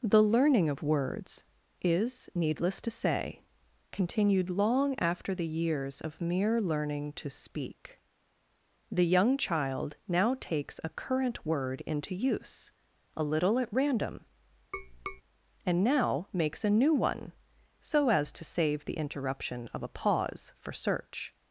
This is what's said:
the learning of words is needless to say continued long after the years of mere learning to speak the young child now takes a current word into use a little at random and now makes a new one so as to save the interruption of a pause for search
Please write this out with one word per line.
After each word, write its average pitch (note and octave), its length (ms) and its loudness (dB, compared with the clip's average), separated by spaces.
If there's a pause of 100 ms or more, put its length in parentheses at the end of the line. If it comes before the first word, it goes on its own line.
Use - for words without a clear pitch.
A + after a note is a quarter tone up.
the G#3+ 200 6
learning A3+ 440 6
of D3 140 -2
words C#3+ 640 -2 (340)
is F#3 540 0
needless E3+ 480 0
to A3+ 100 -2
say - 520 -2 (480)
continued F#3+ 580 2
long A#3+ 480 0
after F3+ 380 -2
the F3 100 -4
years D#3 560 -2
of - 220 -8
mere F#3+ 400 2
learning D3 520 -2
to - 160 -8
speak - 720 -8 (880)
the F3 160 2
young F#3+ 320 4
child C#3+ 600 -2 (100)
now G3 320 2
takes - 460 -4
a D#3+ 40 -4
current C4 560 -2
word C3+ 400 -2
into D3+ 300 -2
use - 560 -4 (460)
a D#3 80 0
little E3 340 2
at B3+ 140 -2
random A3 520 0 (1400)
and F3 180 2
now G3 480 0
makes D#3+ 320 0
a G#3 60 2
new B3+ 240 4
one C#3 380 0 (460)
so D4 300 2
as D3+ 240 2
to - 120 -8
save D3+ 420 0
the - 100 -4
interruption C3+ 760 -4
of B2+ 80 -4
a B2 100 -8
pause - 640 -2
for - 160 -10
search - 640 -4 (140)